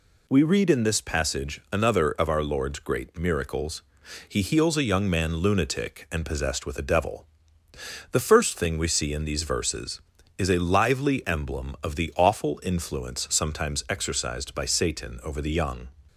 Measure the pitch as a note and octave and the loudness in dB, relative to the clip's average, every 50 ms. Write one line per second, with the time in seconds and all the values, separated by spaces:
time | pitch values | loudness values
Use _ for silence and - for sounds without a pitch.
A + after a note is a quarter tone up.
0 | _ _ _ _ _ _ C3 C3+ D#3 D3+ G3 G3+ G3+ E3+ D#3 B2 A2 G#2+ G#2 - | _ _ _ _ _ _ 6 6 6 6 6 4 6 4 4 4 4 2 2 0
1 | - - - D#2+ D#2+ - - C#2 C#2 D2 - - _ _ - G2 A2 A#2 G#2+ F#2 | -4 -2 -2 0 0 0 -2 -4 -4 -6 -8 -12 _ _ -2 2 2 4 4 4
2 | D#2 C#2+ - - E2+ D2+ D#2 D#2 D2+ D2 D2 C#2 C2+ C#2 C#2 - _ - C2+ B1+ | 2 2 2 0 0 0 2 0 0 0 -2 -2 -2 -4 -6 -8 _ -4 -4 -4
3 | B1 - _ E2 E2 F2+ E2 C#2 C2 - - C2+ D2 D#2 - - _ _ _ _ | -4 -8 _ -4 -2 0 0 -2 -2 -4 -6 -6 -4 -6 -8 -10 _ _ _ _
4 | _ - - - - - - G#2 G2 - D#3 D#3 D#3 E3+ D#3 D#3 C#3+ G#2+ F#2 F#2+ | _ -18 -18 -18 -18 -2 -2 -2 0 2 2 4 4 4 2 0 0 2 2 2
5 | G2+ G2 F2 E2 E2 D#2+ E2 D#2+ F2 G2+ G#2 F#2+ D#2 - - - A1 A1+ _ - | 2 2 2 0 0 0 0 2 2 2 2 2 0 -2 -2 -6 -6 -8 _ -16
6 | - _ - E2 D#2 - D#2+ C#2+ C#2 C2 B1+ - - D2 C2 - C#2 C#2 F2 D#2+ | -12 _ -4 -4 -4 -2 -4 -2 -2 -2 -2 -4 -6 -6 -8 -6 0 2 2 2
7 | - G1+ - - - _ _ _ _ _ _ _ _ _ - - - - - - | 2 -2 -10 -10 -16 _ _ _ _ _ _ _ _ _ -20 -16 -16 -14 -14 -16
8 | - - - C3 - - G#3+ A#3+ A3+ - - - F2 E2 E2 D#2 E2 E2 - - | -12 -2 -2 0 6 6 6 6 6 4 -4 -2 -2 -2 0 0 0 0 0 0
9 | D#2+ D2 D2 D2+ D#2 D2+ D2+ D2 D2 D2+ C2 A#1+ - - - A1+ - - - - | -2 -2 -2 -4 -2 -2 -4 -4 -2 -2 -4 -2 -2 -4 -4 -4 -8 -10 -12 -14
10 | _ _ _ _ _ _ _ - G2 F2+ F#2 F2 F2 E2+ F#2 G2 A2 A#2+ C3+ B2+ | _ _ _ _ _ _ _ -2 2 2 2 2 4 4 4 4 4 4 2 2
11 | C#3 D3 C3+ B2 - - E2+ D2+ D2 C2 B1 C2+ C2 C#2 C2+ - - D#2 C#2+ D#2+ | 2 0 0 0 0 -2 -2 -2 -2 -4 -6 -6 -6 -8 -8 -6 -6 -6 -2 -2
12 | E2+ D#2 - - F2 F#2 - - - D3+ - - - F#2 F#2 E2+ - - D2+ C2+ | -4 -4 2 6 6 6 6 4 -4 -4 -4 -2 -2 -2 -2 -2 -2 -4 -6 -6
13 | A#1+ B1 B1+ - - - - - E2 D2+ D2+ - D#2+ D2+ C#2+ C#2 - - - - | -6 -6 -6 -6 -4 -2 0 0 0 -2 -2 -4 -4 -4 -4 -6 -4 -4 -6 -4
14 | - - D2 - - B1 A#1+ B1 B1 - - D2 C#2 C2+ - - F#2 E2+ D#2 - | -4 -4 -4 -4 -4 -4 -6 -6 -10 -8 -6 -6 -2 -2 0 0 0 0 -2 -4
15 | - A#1+ A#1+ A#1+ - D#2 C#2+ D2 C#2+ D#2 D#2 E2+ D#2+ C2+ B1+ A#1+ B1 - - - | -10 -10 -12 -10 -10 -8 -6 -4 -4 0 0 0 0 -2 -4 -10 -12 -16 -18 -20
16 | - - _ | -20 -20 _